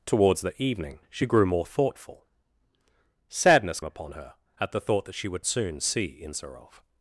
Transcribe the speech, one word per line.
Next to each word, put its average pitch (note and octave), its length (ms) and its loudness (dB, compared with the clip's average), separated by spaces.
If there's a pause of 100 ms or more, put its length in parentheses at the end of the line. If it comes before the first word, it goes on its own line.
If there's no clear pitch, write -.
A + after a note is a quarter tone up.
Towards G2 360 4
the F2+ 200 -6
evening, F#2 380 -4 (100)
she - 160 -4
grew A2+ 200 4
more F2 200 0
thoughtful. - 600 -4 (1040)
Sadness A2+ 560 4
upon D2+ 280 -12
her D2 220 -16 (260)
at G2+ 120 -4
the G#2 80 -2
thought G2+ 260 0
that - 80 -14
she - 140 -8
would F2+ 180 -8
soon F2+ 360 -4
see D#2+ 420 -4
Insarov. - 580 -14 (200)